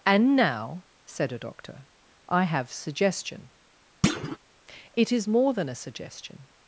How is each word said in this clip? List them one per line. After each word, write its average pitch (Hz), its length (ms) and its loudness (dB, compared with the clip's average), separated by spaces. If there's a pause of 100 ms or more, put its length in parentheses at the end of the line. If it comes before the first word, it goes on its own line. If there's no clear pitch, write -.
"And 220 300 6
now," 143 480 0 (220)
said 135 260 -4
a 120 80 -8
doctor, - 480 -14 (420)
"I 180 140 4
have 151 280 -2
suggestion. - 800 -2 (1400)
It 233 180 2
is 226 180 0
more 247 260 4
than 180 160 -2
a 123 60 -8
suggestion. - 760 -14 (180)